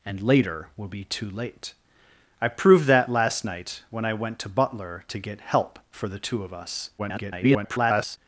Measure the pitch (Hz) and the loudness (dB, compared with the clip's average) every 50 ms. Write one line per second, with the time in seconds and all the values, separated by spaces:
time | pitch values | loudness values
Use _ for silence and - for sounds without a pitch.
0 | _ 101 98 95 101 120 135 135 113 92 82 80 78 - _ - 104 92 95 101 | _ -8 -8 -2 2 4 6 6 4 2 -4 -8 -12 -14 _ -12 -12 -10 -10 -12
1 | 98 _ - - 117 101 95 107 120 113 - _ - - - _ _ _ _ _ | -8 _ -8 -8 -8 -8 -8 -8 -8 -10 -10 _ -16 -16 -16 _ _ _ _ _
2 | _ _ _ _ _ _ _ _ 117 120 - - - 190 190 175 151 135 135 127 | _ _ _ _ _ _ _ _ -4 -4 -2 4 8 8 8 8 8 6 6 6
3 | 120 123 120 117 113 117 - - - 107 90 87 90 - - - _ _ 113 113 | 6 2 0 0 0 0 -2 -4 -6 -6 -8 -8 -10 -12 -14 -16 _ _ -8 -4
4 | 110 113 110 107 113 113 113 - - 113 95 127 131 127 - 107 95 87 85 90 | -4 -4 -4 -4 -6 -8 -8 -10 -12 -4 0 0 0 0 0 -10 -12 -12 -12 -14
5 | - - - 104 95 107 104 - - - - 131 98 - _ - _ _ - - | -14 -10 -10 -10 -8 -10 -12 -12 -6 0 0 0 0 0 _ -20 _ _ -8 -6
6 | - 101 95 101 - - 127 110 98 90 92 87 87 - - - - - _ - | -6 -6 -6 -8 -6 -6 -4 -6 -6 -8 -12 -12 -12 -12 -12 -12 -12 -14 _ -8
7 | 104 101 95 104 101 101 92 87 92 131 139 110 104 - - 185 233 233 107 104 | -6 -6 -6 -6 -8 -8 -6 0 4 4 4 4 0 -4 -2 0 2 2 2 2
8 | - - - _ _ | 0 -4 -12 _ _